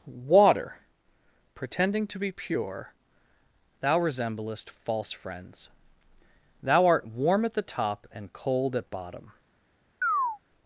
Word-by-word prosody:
"Water! 175 Hz, +12 st, +5 dB, 0.8 s
pretending 205 Hz, +4 st, -1 dB
to 205 Hz, -, -9 dB
be 200 Hz, 0 st, -3 dB
pure, -, -, -6 dB, 0.9 s
thou 150 Hz, +5 st, +3 dB
resemblest 115 Hz, -8 st, -3 dB
false 110 Hz, -2 st, -5 dB
friends. 90 Hz, 0 st, -11 dB, 0.9 s
Thou 180 Hz, +1 st, +6 dB
art 170 Hz, -2 st, +4 dB
warm 150 Hz, -, +1 dB
at 225 Hz, -, -3 dB
the 215 Hz, -, -1 dB
top 105 Hz, -, -4 dB
and 100 Hz, -4 st, -14 dB
cold 130 Hz, -1 st, -2 dB
at 125 Hz, -, -4 dB
bottom." 90 Hz, -1 st, -12 dB
135 Hz, 105 wpm, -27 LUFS, -, 0.9 s, Thou